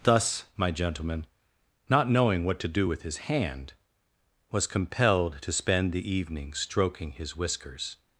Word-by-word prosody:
Thus, 115 -1 +5
my 90 -3 +2
gentleman, 80 -1 -3 0.6
not - - +5
knowing 120 -8 +5
what 90 0 -1
to - - -1
do 95 +3 +1
with 80 -2 -2
his 80 -2 -5
hand, 80 - -3 0.8
was - - +2
compelled 90 - +2
to - - -6
spend 95 -2 +2
the 90 +3 -4
evening 80 -6 -4
stroking 90 -5 -1
his 75 +1 -9
whiskers. 85 0 -4
90 Hz, 145 wpm, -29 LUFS, 80-100 Hz, 0.8 s, Thus